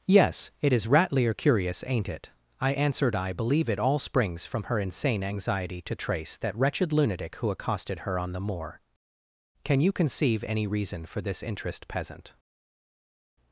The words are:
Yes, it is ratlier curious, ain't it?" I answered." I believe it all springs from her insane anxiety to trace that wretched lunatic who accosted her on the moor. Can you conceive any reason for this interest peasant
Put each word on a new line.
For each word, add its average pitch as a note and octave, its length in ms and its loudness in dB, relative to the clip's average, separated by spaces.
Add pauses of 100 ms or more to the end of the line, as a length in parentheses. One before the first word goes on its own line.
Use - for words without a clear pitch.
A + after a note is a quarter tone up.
Yes, F3+ 420 6 (120)
it C#3 120 4
is A2 140 2
ratlier B2+ 500 4
curious, F#2+ 480 2
ain't A#2+ 240 0
it?" - 220 -10 (300)
I C3+ 120 2
answered." C#3 420 2 (120)
I F#2+ 60 -4
believe A#2+ 360 0
it G#2 80 0
all C3+ 220 2
springs F#2+ 480 0
from A2 160 -4
her A#2 160 0
insane G2+ 440 0
anxiety G2 600 -4
to - 100 -6
trace E2 440 -4
that G#2 200 -4
wretched D3 340 0
lunatic G#2 440 0
who G#2+ 160 -2
accosted G2 480 -4
her F#2+ 180 -2
on F2+ 160 -4
the F#2 80 -4
moor. F2 400 -6 (840)
Can C3+ 160 2
you E3+ 120 4
conceive B2 520 0
any G#2+ 220 -2
reason G2 400 -2
for - 160 -6
this F#2+ 220 -4
interest F#2 440 -6
peasant - 460 -8 (1200)